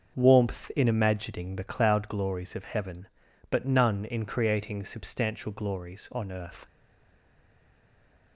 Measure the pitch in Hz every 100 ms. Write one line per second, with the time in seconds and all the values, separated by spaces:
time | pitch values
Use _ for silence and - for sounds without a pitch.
0 | _ 131 127 131 120 - - - 120 113
1 | 110 107 - 90 90 95 95 - 110 107
2 | - 104 98 92 90 95 - 110 98 87
3 | 98 _ _ _ - 127 135 131 120 101
4 | 107 117 104 - 110 107 104 104 101 107
5 | - - 113 - - 101 104 95 87 98
6 | - 123 101 92 85 - - _ _ _
7 | _ _ _ _ _ _ _ _ _ _
8 | _ _ _